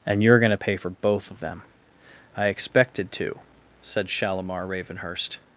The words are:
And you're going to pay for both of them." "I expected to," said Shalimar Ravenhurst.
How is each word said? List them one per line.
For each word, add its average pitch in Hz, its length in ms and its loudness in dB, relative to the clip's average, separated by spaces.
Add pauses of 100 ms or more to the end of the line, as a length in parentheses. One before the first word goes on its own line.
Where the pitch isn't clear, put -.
And 104 180 2
you're 117 160 8
going 113 120 4
to 101 60 2
pay 98 200 -2
for 90 140 -8
both 101 400 -2
of - 120 -14
them." 85 220 -10 (720)
"I 101 120 0
expected - 640 0
to," - 280 -8 (420)
said 98 280 -4
Shalimar 92 580 -4
Ravenhurst. 90 680 -8 (200)